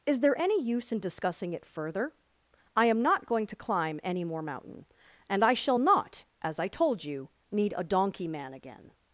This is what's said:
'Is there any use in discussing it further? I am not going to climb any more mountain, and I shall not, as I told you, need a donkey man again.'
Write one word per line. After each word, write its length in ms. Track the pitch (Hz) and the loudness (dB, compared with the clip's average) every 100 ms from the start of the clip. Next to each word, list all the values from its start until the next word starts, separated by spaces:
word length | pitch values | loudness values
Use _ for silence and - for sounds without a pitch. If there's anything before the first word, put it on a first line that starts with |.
'Is 140 | - 269 | 2 4
there 180 | 277 - | 4 4
any 220 | 370 427 | 2 2
use 300 | 233 240 - | 2 -2 -2
in 80 | 226 | -2
discussing 540 | 180 - 185 170 180 | -2 -2 -4 -2 -6
it 120 | 165 | -6
further? 480 | - - 156 185 277 _ _ _ _ _ _ | -8 -8 -6 -4 -6 _ _ _ _ _ _
I 100 | - | 2
am 160 | 233 226 | 4 4
not 240 | 262 381 | 4 2
going 220 | - 226 214 | 0 -2 -2
to 80 | |
climb 440 | - - 190 160 151 | -8 -2 0 0 -2
any 200 | 185 180 | -4 -4
more 180 | 170 160 | -4 -4
mountain, 440 | 156 131 - - - _ - _ - | -6 -8 -12 -18 -20 _ -20 _ -4
and 140 | 196 | 2
I 100 | 220 | 2
shall 260 | 247 - 247 | 2 2 2
not, 460 | 294 403 - - - _ | 4 4 2 -14 -18 _
as 180 | 160 156 | -6 -4
I 80 | 190 | -6
told 360 | - 330 208 | 2 2 2
you, 260 | 147 139 135 _ _ | -4 -8 -10 _ _
need 220 | 208 208 - | 0 0 -2
a 80 | |
donkey 440 | 170 190 196 - 170 | 0 2 2 -2 -6
man 260 | 156 135 | -6 -8
again.' 380 | 135 131 101 - _ _ | -12 -16 -18 -20 _ _